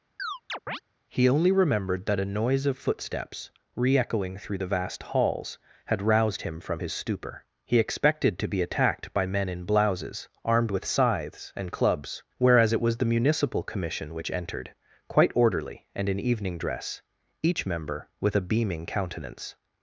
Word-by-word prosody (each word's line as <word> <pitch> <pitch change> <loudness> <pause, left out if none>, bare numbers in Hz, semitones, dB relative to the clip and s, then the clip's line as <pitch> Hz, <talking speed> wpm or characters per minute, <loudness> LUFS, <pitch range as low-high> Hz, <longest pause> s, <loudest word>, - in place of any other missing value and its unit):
He 125 0 +4
only 155 +8 +5
remembered 105 - +2
that 105 -2 +1
a 100 +1 -2
noise 135 +6 +1
of 135 -1 +1
footsteps, - - -4 0.3
re 130 +3 +4
echoing 100 -7 -1
through 100 -1 -6
the 95 -1 -4
vast 90 -1 -2
halls, - - -1 0.3
had 100 - 0
roused 110 -1 +3
him 80 0 -5
from - - -5
his - - -4
stupor. - - -5 0.2
He 120 - +3
expected 145 - +2
to - - -1
be 95 - -1
attacked 90 - 0
by 95 - +2
men 95 +1 -1
in 90 -1 -5
blouses, 105 -1 +1 0.2
armed 115 -1 +3
with 95 - -1
scythes - - 0
and 95 -3 -5
clubs, 70 -3 0
whereas 125 -3 +7
it 115 - +3
was 115 -1 +1
the 115 -2 +1
Municipal 145 +5 +2
Commission 80 -4 -5
which 80 0 -5
entered, 90 -1 -5 0.4
quite - - +5
orderly 120 -2 +2
and 100 0 -3
in 100 0 0
evening 100 -7 -1
dress, - - -4 0.4
each 165 - +1
member 80 -5 -4
with 105 0 +2
a 105 - +3
beaming 90 -4 -1
countenance. 85 - -5
105 Hz, 165 wpm, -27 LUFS, 90-120 Hz, 0.4 s, whereas